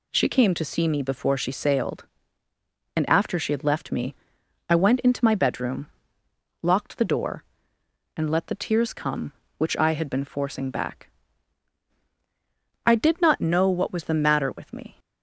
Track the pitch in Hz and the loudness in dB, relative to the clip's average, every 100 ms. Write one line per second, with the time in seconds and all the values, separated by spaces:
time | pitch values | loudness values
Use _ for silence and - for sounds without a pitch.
0 | _ - 277 - 214 175 147 - 165 147 | _ -2 0 4 2 2 -2 0 0 0
1 | 135 131 139 135 - - 147 139 - 170 | -2 -2 -2 -2 -4 -4 0 0 -2 -8
2 | - _ _ _ _ _ _ _ _ - | -16 _ _ _ _ _ _ _ _ -4
3 | 147 170 - 170 - 147 147 151 - 131 | 2 2 2 -4 -4 -2 0 -2 -2 -4
4 | 127 - _ _ _ _ - 170 196 254 | -4 -8 _ _ _ _ 0 2 4 4
5 | 247 247 226 214 131 - 123 135 147 _ | 2 2 2 2 0 0 -6 -6 -10 _
6 | _ _ _ _ _ _ 170 190 _ - | _ _ _ _ _ _ 0 0 _ -4
7 | 196 135 - - _ _ _ _ _ _ | -2 0 -2 -6 _ _ _ _ _ _
8 | _ - 156 156 - 202 - 220 233 - | _ -6 -2 -2 -2 -8 -2 0 0 -4
9 | - 139 151 _ _ _ 160 - 160 156 | -6 -6 -8 _ _ _ -2 0 0 0
10 | 151 135 139 - 139 - 135 107 - - | -2 -4 -4 -4 -6 -4 -6 -4 -6 -8
11 | - _ _ _ _ _ _ _ _ _ | -20 _ _ _ _ _ _ _ _ _
12 | _ _ _ _ _ _ _ _ - 233 | _ _ _ _ _ _ _ _ 2 4
13 | 311 320 330 - 165 175 190 180 - 175 | 2 2 2 2 0 2 2 0 -2 -4
14 | - 156 151 151 139 - - - - _ | -2 2 2 2 0 -6 -12 -12 -14 _
15 | _ _ | _ _